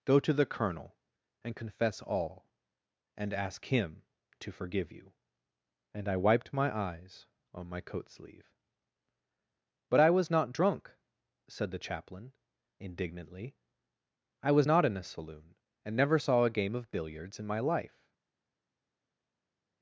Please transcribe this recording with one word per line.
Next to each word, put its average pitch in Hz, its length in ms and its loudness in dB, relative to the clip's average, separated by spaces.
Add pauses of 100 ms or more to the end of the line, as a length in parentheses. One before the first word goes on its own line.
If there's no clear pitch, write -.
Go 139 180 6
to 151 120 2
the 139 140 4
colonel - 480 -4 (480)
and 120 120 -6
confess 113 460 -2
all, 90 480 -4 (640)
and 104 180 -4
ask 98 320 -4
him 95 360 0 (380)
to - 120 -10
forgive 90 400 -4
you," - 220 -20 (800)
and 104 140 -6
I 98 80 0
wiped 104 360 4
my 139 240 -2
eyes 92 520 -8 (260)
on 87 160 -10
my 87 120 -6
coat - 280 -10
sleeve. - 420 -20 (1400)
"But 131 100 6
I 156 100 8
was 180 220 2
not 151 220 2
drunk," 175 420 0 (540)
said 98 220 -4
the 90 120 -8
chaplain, 98 500 -10 (460)
indignantly. 90 760 -8 (840)
"I 143 120 4
was 147 160 6
not 160 180 6
in 101 140 0
a 90 40 -6
saloon, 80 540 -12 (260)
and 110 140 -4
never 143 220 4
saw 123 280 4
a 117 120 0
game 101 180 0
of 123 160 -8
billiards 80 480 -8
in 107 80 -8
my 107 140 -2
life. 147 480 -4 (1700)